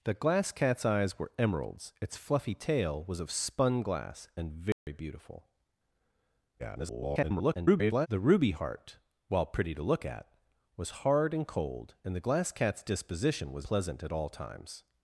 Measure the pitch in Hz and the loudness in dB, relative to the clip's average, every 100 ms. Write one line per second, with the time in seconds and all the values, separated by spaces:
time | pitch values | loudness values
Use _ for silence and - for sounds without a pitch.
0 | - 104 156 185 190 - 135 123 117 104 | -2 0 2 2 0 2 2 4 4 4
1 | 98 - 78 - 113 80 57 50 - _ | 2 0 -6 2 2 2 -2 -8 -16 _
2 | - - - 147 - 98 - 147 85 76 | -8 -8 0 0 0 -4 0 2 2 0
3 | 87 85 80 - - - 127 123 101 80 | -4 -4 -2 -2 -2 2 4 4 0 -2
4 | 50 - - - 82 80 90 104 - 73 | -4 -12 -12 -6 -6 -4 -2 -2 -4 -8
5 | 80 - - 85 _ _ _ _ _ _ | -8 -10 -16 -18 _ _ _ _ _ _
6 | _ _ _ _ _ _ - - - 60 | _ _ _ _ _ _ -10 -6 -6 -4
7 | 69 76 - 92 123 90 87 196 104 120 | -2 0 2 2 2 4 4 6 4 2
8 | 156 101 113 202 127 78 69 53 - - | 0 2 4 6 4 0 -4 -6 -14 -20
9 | _ _ _ 92 78 - 85 73 82 - | _ _ _ 0 0 0 -2 -2 -2 -2
10 | - 55 - _ _ _ _ - 85 - | -2 -8 -14 _ _ _ _ -10 -10 -2
11 | 139 147 156 156 151 - 73 62 55 _ | 2 4 2 -2 -2 -2 -2 -4 -12 _
12 | 92 90 117 156 180 - 110 - - 95 | -6 -4 0 0 0 0 0 0 -4 -4
13 | - 85 139 143 71 69 73 104 90 65 | -2 0 0 0 -6 -6 0 0 0 -6
14 | 76 80 73 - 58 50 - - _ _ | -4 -2 -4 -6 -10 -10 -14 -18 _ _